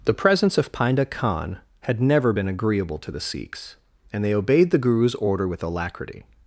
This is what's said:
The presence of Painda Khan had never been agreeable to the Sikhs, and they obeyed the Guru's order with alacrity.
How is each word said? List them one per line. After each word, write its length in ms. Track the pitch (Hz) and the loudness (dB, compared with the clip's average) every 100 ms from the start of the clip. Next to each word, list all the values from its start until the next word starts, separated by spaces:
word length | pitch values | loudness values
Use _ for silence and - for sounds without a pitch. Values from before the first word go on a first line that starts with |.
The 100 | - | 0
presence 420 | - 196 190 202 - | 2 2 4 2 0
of 140 | - | -2
Painda 360 | - 120 131 135 | -2 0 2 -2
Khan 520 | - 117 82 82 92 _ _ | -2 -2 -2 -6 -10 _ _
had 200 | - 113 | -6 0
never 320 | 131 147 123 | 2 4 2
been 160 | 104 95 | 0 -2
agreeable 520 | 92 110 101 87 78 | -2 0 0 -2 -8
to 120 | - | -8
the 100 | 71 | -10
Sikhs, 580 | - 67 - - - - _ _ _ | -10 -10 -12 -14 -16 -20 _ _ _
and 100 | 104 | -2
they 100 | 104 | 0
obeyed 360 | 104 101 147 180 | 0 4 4 6
the 80 | 156 | 4
Guru's 380 | 123 117 120 - | 4 4 2 2
order 320 | 104 95 92 | -2 0 -2
with 160 | 85 | -2
alacrity. 640 | 85 87 85 - - - - _ | -4 -4 -6 -8 -12 -12 -18 _